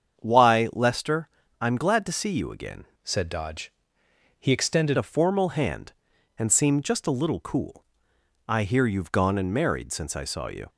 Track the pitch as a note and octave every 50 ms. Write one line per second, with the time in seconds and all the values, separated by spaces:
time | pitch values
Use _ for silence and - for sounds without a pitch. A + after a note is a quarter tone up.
0 | _ _ _ _ - G#2+ A2+ B2+ B2 A#2 A2+ A2+ A#2 - - G#2+ A#2+ A#2+ A#2+ -
1 | - - D#3 D#3+ D#3+ _ _ _ _ _ _ _ A#2 A#2 B2 A#2+ D3 F#3 A3 A3+
2 | G3 F#3+ E3 - - G#3+ F#3 A#2+ D#2+ A#1 A1 - - G1+ - G1+ - _ _ _
3 | _ - - G#2 F2+ E2 F2 E2+ D#2+ D#2 D#2 - - - _ _ _ _ _ _
4 | _ _ _ _ _ _ _ _ - C#3 C3 - - - - E3 D#3+ C#3+ C3+ B2
5 | A2+ - - D3 E3 F#3 G3 G3 F#3+ E3+ - D#3 C#3 F2 C2+ G#1 G1+ - _ _
6 | _ _ _ _ _ _ _ - A2+ A2 - - D3 C#3+ C#3+ C#3+ C#3+ - A#3 -
7 | - E3 C#3 B2 D#3 D#3+ B2 F2 _ - - C#3 F#2 - - - _ _ _ _
8 | _ _ _ _ _ _ _ _ _ - A2 A2+ G#2 F2 A#2+ C3 C3 A2+ F#2+ G2
9 | F2 - - G#2 F#2 F#2+ G2 G2+ F#2+ F#2 G2+ C3 E3+ C3+ D#2+ B1+ A#1+ - - -
10 | D#2+ D2+ - D2 C2+ - - - C2 A1 G1+ G1+ G#1 - _